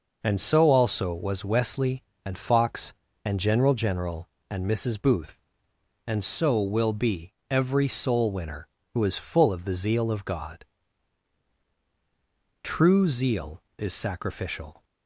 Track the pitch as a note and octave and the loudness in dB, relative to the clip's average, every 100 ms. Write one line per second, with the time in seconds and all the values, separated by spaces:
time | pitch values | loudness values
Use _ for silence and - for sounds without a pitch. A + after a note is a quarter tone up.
0 | _ _ A2 G#2 - D#3 D#3+ C3 A#2+ - | _ _ -2 0 2 4 6 4 2 0
1 | F#2 E2+ G2 F#2+ G2 A2+ A#2+ - C3 C3 | -4 -4 -4 -4 0 0 0 -2 -2 -4
2 | _ _ G2 G2 - A#2 A#2 - - - | _ _ -10 -10 2 2 2 -2 -6 -6
3 | _ _ G#2+ G2+ G2+ A2+ C3+ A#2+ G#2+ F2+ | _ _ -4 0 2 4 2 2 0 -2
4 | F2 E2 E2 _ _ G2 F#2+ A2 B2 G#2+ | -4 -6 -12 _ _ -4 -2 0 -2 0
5 | C#3 G2 D#2 - _ _ _ _ _ _ | 0 0 -2 -20 _ _ _ _ _ _
6 | - A2 - - D#3+ A#2 G2 A2 A2+ G#2+ | -4 -2 0 2 2 2 2 2 0 0
7 | A#2+ F2+ E2 _ _ C3+ B2+ C#3 C#3 - | 0 -2 -8 _ _ -2 0 0 0 0
8 | C3+ A#2+ A2+ F#2+ D#2+ D2+ - _ _ A#2 | 0 0 0 -2 -6 -10 -14 _ _ 0
9 | G2+ - - E3+ C#3 F2+ F2+ F2+ G2+ A#2 | 0 -2 0 4 4 2 -4 -2 0 0
10 | A2+ G#2+ G2 E2 D#2 E2+ - _ _ _ | 0 -4 -4 -8 -8 -14 -20 _ _ _
11 | _ _ _ _ _ _ _ _ _ _ | _ _ _ _ _ _ _ _ _ _
12 | _ _ _ _ _ _ - - E3 G3 | _ _ _ _ _ _ -10 2 4 6
13 | F#3 A#2+ C3 G#2 D#2+ D2+ _ - G#2 - | 2 0 0 -2 -4 -14 _ -8 -2 0
14 | G#2 F2+ F#2+ - F#2 - D2 - _ _ | -2 -4 -8 -6 -8 -8 -12 -18 _ _